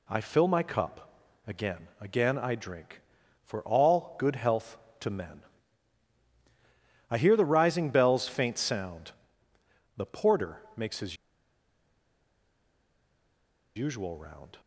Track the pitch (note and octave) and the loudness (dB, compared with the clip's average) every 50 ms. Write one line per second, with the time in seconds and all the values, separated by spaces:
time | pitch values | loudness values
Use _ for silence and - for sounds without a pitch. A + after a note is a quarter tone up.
0 | _ - G#2+ A2 - - - D3+ E3+ F#3 F3+ E3+ E3+ - - A2 F2 D#2+ - - | _ -4 -4 -4 -4 2 4 4 4 4 4 0 0 0 -2 -2 -2 -2 -6 -18
1 | - - _ _ _ _ _ _ _ G#2+ G2+ - A2 G2+ F2+ E2 E2 E2+ _ _ | -20 -20 _ _ _ _ _ _ _ -12 -8 -4 -4 -4 -4 -6 -12 -20 _ _
2 | G#2+ G2 - B2 A#2+ B2 C3+ C#3 A#2 B2+ A#2+ A2 - G2 F2+ E2 D#2+ _ - - | -14 -4 0 2 2 2 2 0 -2 -4 -4 -4 -6 -12 -12 -12 -14 _ -20 -20
3 | _ _ _ _ _ _ _ _ _ _ - G#2+ - - A2+ B2+ C#3+ D#3+ F3+ F3 | _ _ _ _ _ _ _ _ _ _ -10 -10 -4 0 4 4 6 6 4 2
4 | - - - - C3+ C#3 C3+ A#2 G#2+ A#2+ A2+ A2 - - - - - - _ _ | 0 -6 -6 0 0 0 0 2 2 2 2 2 -2 -8 -20 -20 -20 -20 _ _
5 | - A2+ G2+ F#2+ F2+ D#2 D2+ D2 - _ _ _ _ _ _ _ _ _ _ _ | -6 -6 -6 -6 -10 -12 -16 -20 -20 _ _ _ _ _ _ _ _ _ _ _
6 | _ _ _ _ _ _ _ _ _ _ _ _ _ _ _ _ _ _ _ _ | _ _ _ _ _ _ _ _ _ _ _ _ _ _ _ _ _ _ _ _
7 | _ _ A#2+ A2 C3 F#3+ A3+ G#3+ F#3 C#3+ D#3 D#3 E3 E3+ E3+ F3 E3 C#3+ A2+ C3+ | _ _ -2 2 4 4 6 6 4 4 4 4 4 4 2 0 -2 2 4 4
8 | B2+ B2+ C3 B2+ - - - - B2+ A#2+ A#2 - - - B2 G2+ F#2+ F#2 F2 E2 | 6 6 4 2 0 -6 -2 -2 -2 -2 -2 -4 -4 -4 -4 -4 -6 -8 -12 -14
9 | E2+ - - _ _ _ _ _ _ _ _ _ _ _ _ _ _ _ _ - | -18 -20 -20 _ _ _ _ _ _ _ _ _ _ _ _ _ _ _ _ -10
10 | G2 - - - - G#3+ G#3+ D#3 G2+ E2 D#2+ - - - - - A2+ G#2+ - - | -10 -8 -8 0 2 2 2 2 0 -6 -8 -16 -20 -18 -10 -8 -8 -8 -6 -8
11 | G#2+ F#2 F2+ - _ _ _ _ _ _ _ _ _ _ _ _ _ _ _ _ | -8 -8 -10 -12 _ _ _ _ _ _ _ _ _ _ _ _ _ _ _ _
12 | _ _ _ _ _ _ _ _ _ _ _ _ _ _ _ _ _ _ _ _ | _ _ _ _ _ _ _ _ _ _ _ _ _ _ _ _ _ _ _ _
13 | _ _ _ _ _ _ _ _ _ _ _ _ _ _ _ G#2+ B2+ D3+ C3+ A2+ | _ _ _ _ _ _ _ _ _ _ _ _ _ _ _ -6 -6 -6 -4 -6
14 | F#2+ F2 E2+ D2+ D#2 D2+ D2 C#2 C#2 E2+ - - _ | -8 -8 -8 -10 -12 -16 -16 -18 -20 -20 -20 -20 _